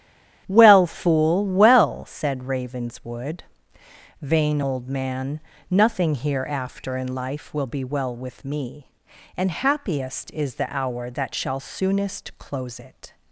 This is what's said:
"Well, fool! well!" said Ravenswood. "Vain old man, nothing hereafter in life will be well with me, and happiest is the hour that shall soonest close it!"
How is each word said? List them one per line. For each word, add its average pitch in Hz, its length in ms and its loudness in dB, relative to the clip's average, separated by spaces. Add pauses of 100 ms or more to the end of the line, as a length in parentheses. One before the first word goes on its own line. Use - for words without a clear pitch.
(480)
"Well, 202 380 10
fool! 165 580 2
well!" 190 600 6
said 135 380 -4
Ravenswood. 127 1000 -6 (760)
"Vain 151 400 2
old 131 300 -4
man, 131 500 -4 (320)
nothing 180 440 2
hereafter 131 840 -4
in 127 100 -4
life 131 460 -8
will 143 140 -2
be 135 180 -6
well 131 280 -4
with 127 300 -12
me, 139 460 -8 (480)
and 214 120 0
happiest 165 840 -4
is 143 220 -4
the 135 140 -4
hour 123 400 -4
that 131 240 -6
shall 135 280 -6
soonest - 760 -4
close 127 380 -8
it!" - 360 -20 (180)